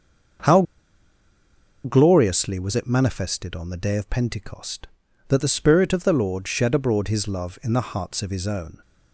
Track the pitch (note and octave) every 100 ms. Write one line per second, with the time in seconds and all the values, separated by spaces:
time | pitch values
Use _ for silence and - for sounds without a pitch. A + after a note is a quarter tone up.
0 | _ _ _ _ - F3+ F3+ _ _ _
1 | _ _ _ _ _ _ _ _ B2 C3
2 | D#3 F#3 G#2 - - F#2 F#2+ A2 - B2
3 | C3 - F2+ - F2+ F2 E2+ F2 G2+ G#2
4 | - B2+ A#2+ A2 - - - - - _
5 | _ _ _ C3+ C#3 - D3+ E3 F#3 F#3
6 | G3 D3+ G2 F#2 F#2+ - A#2+ C#3+ C3 G#2
7 | G2+ A2 G2+ F#2+ F2+ - A#2 A#2+ - G#2
8 | F2+ - F#2+ F#2+ G2 G2+ D#2+ D#2 _ _
9 | _